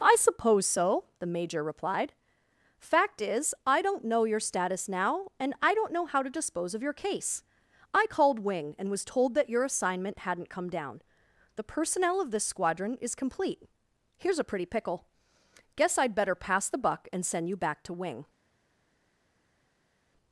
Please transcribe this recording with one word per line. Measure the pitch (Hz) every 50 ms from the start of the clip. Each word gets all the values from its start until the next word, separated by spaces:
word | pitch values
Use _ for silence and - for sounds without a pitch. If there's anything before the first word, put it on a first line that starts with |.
"I | - 392 466
suppose | 440 - 480 - - - 233 214 196 190
so," | - - 190 175 185 233 359 - _ _ _
the | 185
Major | 175 175 170 175 160 165 160 151
replied. | 156 151 - - 175 196 180 254 294 _ _ _ _ _ _ _ _ _ _ _ _ _ _
"Fact | - - - 320 381 403 _ -
is, | 214 196 196 247 311 - - _ _
I | 262 269 320 359
don't | 392 403 - -
know | 226 226 233 226
your | 226 214 214
status | 214 - - 190 180 180 185 180 - -
now, | 190 180 190 220 294 370 392 381 _ _
and | 269 277 - -
I | - 320 415
don't | 440 440 -
know | 311 339 349
how | 285 - 277 262
to | 269
dispose | 254 320 302 - _ 175 175 180 196
of | 214
your | 247 294 294
case. | - - 403 330 220 - - - - _ _ _ _ _ _ _ _ - _ -
I | 381 440
called | 427 - - 294 285 269 220
Wing | 190 202 196 170 147 147 151 -
and | 190 196
was | 202 190 -
told | - - 262 247 262 226
that | 294 285 -
your | 226 240 262
assignment | 269 - - 208 180 185 185 185 202 - -
hadn't | - 190 180 175 175 -
come | - 185 180 180
down. | 170 165 147 135 107 160 _ _ _ _ _ _ _ _ _ _ _
The | - 214
personnel | - - 302 330 - - 359 370 349 359 392
of | 370 254
this | 208 208 -
squadron | - - - 185 165 165 170 190 214 254 -
is | 240 240 -
complete. | - 269 254 - - 381 269 170 _ - _ _ _ _ _ _ _ _ _ _
Here's | _ - 349 381 302
a | -
pretty | - - 190 175
pickle! | - - 220 _ 185 175 170 _ _ _ _ _ _ _ _ _ _ _ - _ _ _
Guess | - 294 349 -
I'd | 339 269 254 190
better | 208 202 190 180
pass | _ - - 185 196 - -
the | -
buck | 277 226 170 160 - _ -
and | - 180 175
send | - - 170 165 175
you | 202
back | 175 180 160 151 _ _
to | - 175
Wing." | 175 185 170 123 113 147 _ _ _ _ _ _ _ _ _ _ _ _ _ _ _ _ _ _ _ _ _ _ _ _ _ _ _ _ _ _ _ _ _ _ _ _ _ _ _ _ _